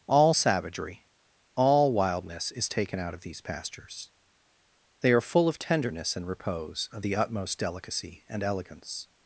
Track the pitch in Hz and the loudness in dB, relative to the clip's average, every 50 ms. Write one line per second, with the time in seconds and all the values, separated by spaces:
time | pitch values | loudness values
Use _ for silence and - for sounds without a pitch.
0 | _ - 135 143 151 160 160 - - 123 98 92 82 87 87 - 85 82 90 - | _ 6 6 8 8 8 6 4 4 4 2 2 0 -4 -8 -8 -8 -8 -10 -14
1 | _ _ _ _ _ _ _ _ _ _ _ - 127 135 143 147 147 139 120 101 | _ _ _ _ _ _ _ _ _ _ _ 2 4 4 6 6 4 4 4 2
2 | 95 92 87 90 92 90 85 85 - - - 123 - - - 117 104 - - 92 | 2 2 0 -2 -6 -8 -10 -8 -10 -8 -6 -6 -8 -4 -2 -2 -2 -2 -4 -6
3 | 87 85 85 87 - 87 78 - _ - 82 - - - - - - - - - | -6 -6 -8 -10 -12 -14 -14 -10 _ -8 -10 -8 -10 -12 -14 -14 -18 -16 -16 -16
4 | - _ _ _ _ _ _ _ _ _ _ _ _ _ _ _ _ _ _ _ | -16 _ _ _ _ _ _ _ _ _ _ _ _ _ _ _ _ _ _ _
5 | - 127 123 117 - - - 170 170 165 156 - - - 165 160 131 117 80 82 | 4 6 6 6 4 4 2 4 4 4 0 -2 -2 0 0 0 0 -2 -4 -6
6 | 82 - - 95 87 90 92 - - 104 90 82 80 78 85 - - - - 110 | -6 -6 -6 -6 -6 -6 -8 -6 -4 -4 -4 -4 -6 -8 -8 -10 -10 -10 -8 -6
7 | 95 101 98 101 110 - 117 104 95 90 - - 107 87 87 92 - - - - | -4 -2 0 0 0 0 -2 -6 -6 -6 -6 -4 -4 -4 -4 -6 -10 -8 -10 -8
8 | - 85 87 - _ _ 113 104 101 101 101 95 90 - 78 76 - - - - | -10 -10 -16 -18 _ _ -6 -4 -2 -2 -2 -4 -6 -8 -16 -18 -16 -14 -14 -14
9 | - _ _ _ _ | -14 _ _ _ _